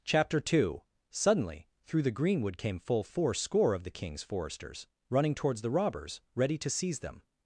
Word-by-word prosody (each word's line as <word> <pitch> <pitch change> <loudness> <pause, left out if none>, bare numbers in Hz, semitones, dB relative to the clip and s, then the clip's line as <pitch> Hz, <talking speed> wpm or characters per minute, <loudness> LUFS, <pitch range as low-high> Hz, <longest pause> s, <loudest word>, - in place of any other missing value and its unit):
CHAPTER 155 0 +3
two 155 -1 +2 0.3
Suddenly 80 0 +2 0.2
through 160 - +1
the 135 - +2
greenwood 130 - 0
came 100 -4 -4
full 110 +5 0
four 170 +7 0
score 200 - +3
of 90 - -7
the 90 - -9
King's 80 -9 -8
Foresters, - - -7 0.2
running 145 +3 +3
towards 135 -8 -1
the 115 0 -2
robbers, - - -1
ready 130 +6 +1
to 145 -1 -3
seize 175 -4 -1
them. - - -11
135 Hz, 175 wpm, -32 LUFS, 100-155 Hz, 0.3 s, CHAPTER